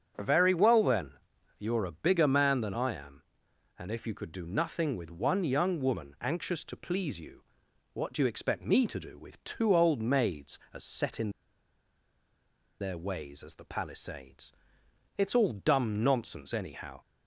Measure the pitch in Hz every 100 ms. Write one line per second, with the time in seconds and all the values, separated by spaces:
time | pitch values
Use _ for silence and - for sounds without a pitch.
0 | _ - 101 160 185 170 214 233 170 107
1 | 71 - _ _ _ _ 104 117 92 78
2 | 170 185 147 139 143 135 107 104 127 80
3 | 71 71 _ _ _ _ _ - 90 117
4 | 117 101 82 90 85 107 170 - 160 101
5 | 80 85 123 196 165 131 185 170 131 92
6 | 69 - 123 165 - 170 - - - 190
7 | 175 82 73 64 _ _ _ _ _ -
8 | 160 - 131 - - 98 92 226 247 95
9 | 71 71 78 - - - 117 139 170 131
10 | 110 139 113 76 - - _ 73 - -
11 | 139 - 107 - _ _ _ _ _ _
12 | _ _ _ _ _ _ _ _ 98 87
13 | 92 87 71 69 76 - 85 - 85 71
14 | - 76 67 - - _ _ _ _ _
15 | _ - 196 247 190 104 - 135 117 107
16 | 120 127 - - - 113 87 67 76 67
17 | _ _